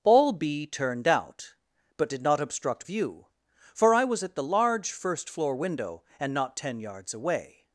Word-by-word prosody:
All 265 +7 +9
B 150 -5 -3
turned 130 -5 -3
out, - - +1 0.4
but - - +1
did 135 -1 -6
not 150 +1 +3
obstruct 145 - -4
view, 200 +6 -5 0.5
for 225 +1 +7
I 245 - +6
was 230 -5 -1
at 185 -1 -7
the 145 - -3
large 225 +6 +2
first 180 -4 -4
floor 145 -5 -2
window 140 - -5 0.2
and 140 -1 -3
not 135 -2 -2
ten 130 -6 -5
yards 95 -4 -9
away. - - -4
150 Hz, 180 wpm, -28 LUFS, 135-205 Hz, 0.5 s, All